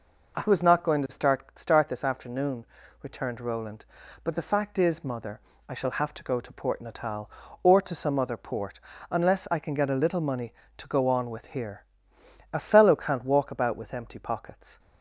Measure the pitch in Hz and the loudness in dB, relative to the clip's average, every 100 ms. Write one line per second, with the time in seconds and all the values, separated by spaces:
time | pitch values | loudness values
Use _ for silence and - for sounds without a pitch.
0 | _ _ _ - 208 196 180 170 - 147 | _ _ _ -6 2 4 6 4 4 0
1 | 135 - 143 135 - - - 156 151 127 | -2 0 2 2 -2 -14 2 4 4 -2
2 | 135 127 123 127 143 123 113 - - _ | -4 -4 -6 -4 -4 -4 -10 -20 -20 _
3 | 135 - 127 117 120 113 110 110 - - | -14 -6 -6 -4 -6 -4 -6 -12 -18 -20
4 | - - - 160 - 208 208 - 175 160 | -20 -8 -6 -6 -2 -2 -2 0 2 0
5 | 139 117 107 107 _ _ - - 127 - | -6 -8 -8 -12 _ _ -12 -6 -4 -2
6 | 147 - - 123 - - 131 - 117 - | -4 -4 -4 -4 -4 -6 -4 -4 -8 -8
7 | 120 107 107 - - - 180 190 190 170 | -6 -6 -10 -16 -20 2 6 6 4 -2
8 | 156 139 127 117 - 117 98 - - - | 0 0 -2 -6 -6 -6 -6 -12 -20 -20
9 | - 170 175 185 - 160 - 143 139 131 | -6 0 2 2 0 -2 -2 -2 0 2
10 | 160 180 151 127 117 _ - - - 139 | 0 0 -2 -4 -8 _ -20 -16 -2 0
11 | 127 127 120 113 - 135 110 101 _ _ | 2 0 -2 -10 -10 -8 -8 -12 _ _
12 | _ _ - - _ 151 - 208 214 151 | _ _ -20 -20 _ -8 6 8 8 4
13 | - 131 127 139 135 127 123 - 107 123 | 0 -4 2 0 0 -2 -2 -2 -8 -10
14 | 120 113 - 113 - - - - _ _ | -10 -12 -6 -6 -8 -14 -14 -14 _ _